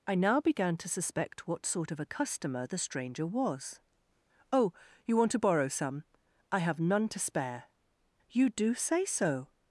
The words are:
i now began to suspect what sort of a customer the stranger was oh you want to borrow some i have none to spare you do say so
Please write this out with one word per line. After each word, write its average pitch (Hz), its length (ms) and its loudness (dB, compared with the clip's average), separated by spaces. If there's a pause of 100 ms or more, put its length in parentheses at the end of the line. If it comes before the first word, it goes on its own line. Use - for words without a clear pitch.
i 202 80 2
now 202 260 4
began 185 360 2
to - 120 -10
suspect - 580 -4
what - 180 -4
sort 165 260 -4
of 147 80 -6
a 151 60 -4
customer 131 600 -4
the - 140 -8
stranger 127 460 -6
was 185 540 -4 (720)
oh 240 220 4 (320)
you 226 100 2
want 226 160 6
to 240 80 0
borrow 165 280 4
some 139 380 -4 (460)
i 196 80 0
have 165 200 0
none 202 300 2
to - 100 -8
spare 127 460 -4 (600)
you 254 220 2
do 220 240 0
say 339 320 -2
so 143 460 -2 (180)